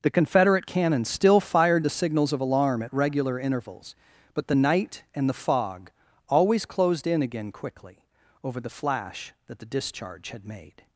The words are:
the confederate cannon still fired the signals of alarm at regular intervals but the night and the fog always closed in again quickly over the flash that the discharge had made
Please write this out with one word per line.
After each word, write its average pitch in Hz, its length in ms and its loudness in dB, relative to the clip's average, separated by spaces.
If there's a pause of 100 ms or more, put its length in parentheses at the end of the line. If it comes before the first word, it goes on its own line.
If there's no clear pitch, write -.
the 147 60 2
confederate 185 560 4
cannon 165 400 0
still 196 340 4
fired 170 440 2
the 147 80 0
signals 151 420 0
of 135 100 -4
alarm 131 440 0
at 120 100 -10
regular 139 460 0
intervals 127 560 -6 (380)
but - 120 -6
the 143 100 2
night 147 500 2 (100)
and 139 140 -2
the 131 80 -4
fog 98 540 -4 (380)
always 190 380 2
closed 175 400 0
in 165 160 0
again 113 280 -6
quickly - 540 -16 (400)
over 127 160 -8
the 117 100 -10
flash 120 640 -6 (140)
that - 120 -14
the 113 80 -16
discharge 104 640 -8
had 101 140 -14
made 104 380 -16 (120)